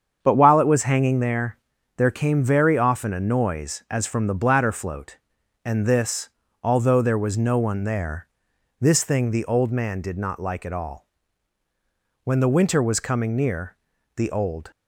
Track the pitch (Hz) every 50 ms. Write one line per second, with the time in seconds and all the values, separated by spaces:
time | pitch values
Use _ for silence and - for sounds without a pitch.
0 | _ _ _ _ _ 135 107 127 143 143 151 156 143 143 156 139 - 123 135 135
1 | 135 131 131 127 123 120 117 117 120 117 - _ _ _ _ _ _ _ _ -
2 | 123 127 - - 147 147 151 147 131 120 143 143 151 160 160 123 120 123 123 -
3 | - 110 95 90 95 104 120 127 120 98 82 78 76 73 - - _ _ 110 113
4 | 113 - - 117 110 101 98 92 117 127 131 135 123 113 104 - - 90 76 69
5 | 71 - - _ _ _ _ _ _ _ _ _ _ 120 113 110 104 113 123 120
6 | 113 - - - - _ _ _ _ _ _ _ - 117 123 127 117 131 127 127
7 | 120 120 113 107 104 107 98 113 117 120 123 120 117 107 101 98 98 107 110 104
8 | 87 78 78 85 - _ _ _ _ _ _ _ _ _ _ _ 120 147 165 -
9 | - - 147 131 123 117 110 117 - - 113 123 127 113 120 123 117 107 98 95
10 | 87 98 90 92 101 95 - - 92 92 90 90 - 87 87 87 82 76 71 71
11 | _ _ _ _ _ _ _ _ _ _ _ _ _ _ _ _ _ _ _ _
12 | _ _ _ _ _ 127 131 131 131 127 127 165 190 185 - 151 123 113 110 -
13 | - - 131 120 113 110 113 123 143 131 92 82 90 95 _ _ _ _ _ _
14 | _ _ _ - 113 - - 104 104 90 80 80 76 - _ _ _